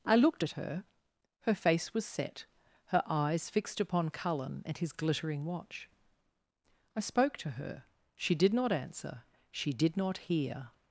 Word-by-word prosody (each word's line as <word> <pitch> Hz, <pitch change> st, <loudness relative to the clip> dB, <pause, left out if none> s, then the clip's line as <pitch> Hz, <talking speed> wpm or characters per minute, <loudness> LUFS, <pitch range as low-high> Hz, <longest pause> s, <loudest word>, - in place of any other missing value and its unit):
I 220 Hz, -, +7 dB
looked 280 Hz, -, +6 dB
at 165 Hz, -, +1 dB
her; 185 Hz, +5 st, -6 dB, 0.6 s
her 220 Hz, -3 st, +3 dB
face 165 Hz, 0 st, +3 dB
was 225 Hz, -1 st, 0 dB
set, -, -, -5 dB, 0.4 s
her 180 Hz, -, +4 dB
eyes 155 Hz, +1 st, +1 dB
fixed 215 Hz, +1 st, -1 dB
upon 175 Hz, -4 st, +1 dB
Cullen 150 Hz, -3 st, -3 dB
and 155 Hz, -2 st, -5 dB
his 170 Hz, -6 st, -3 dB
glittering 155 Hz, -1 st, -1 dB
watch. 170 Hz, 0 st, -7 dB, 1.1 s
I -, -, -2 dB
spoke 255 Hz, +6 st, +3 dB
to 155 Hz, -, -5 dB
her; 125 Hz, -, -9 dB, 0.3 s
she 175 Hz, +1 st, +2 dB
did 190 Hz, +6 st, +6 dB
not 250 Hz, +1 st, +3 dB
answer, -, -, -4 dB, 0.3 s
she 145 Hz, -, -1 dB
did 160 Hz, +7 st, +2 dB
not 190 Hz, -1 st, 0 dB
hear." 145 Hz, -6 st, -2 dB
170 Hz, 160 wpm, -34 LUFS, 155-200 Hz, 1.1 s, I